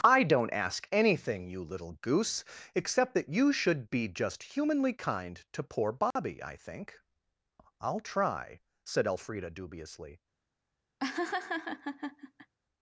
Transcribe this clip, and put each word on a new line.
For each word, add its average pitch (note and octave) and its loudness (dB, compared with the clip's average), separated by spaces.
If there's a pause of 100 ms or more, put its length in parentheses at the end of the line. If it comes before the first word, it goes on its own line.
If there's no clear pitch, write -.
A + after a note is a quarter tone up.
"I B3+ 8
don't C#3 6
ask G2 -2
anything, D#3 2
you F2+ -8
little E2+ -8
goose, E3+ 0 (300)
except B3+ 2
that E3+ 2
you B3 4
should D#3 2
be A#2 2
just G2 -2
humanly C#4+ 0
kind F2+ -4
to - -6
poor A2 0
Bobby, C3+ -2
I C#2+ -10
think!" - -14 (800)
"I'll C#3 -2
try," B2+ -2 (240)
said A#2 2
Elfrida F#2+ -4
dubiously. E2 -12 (2500)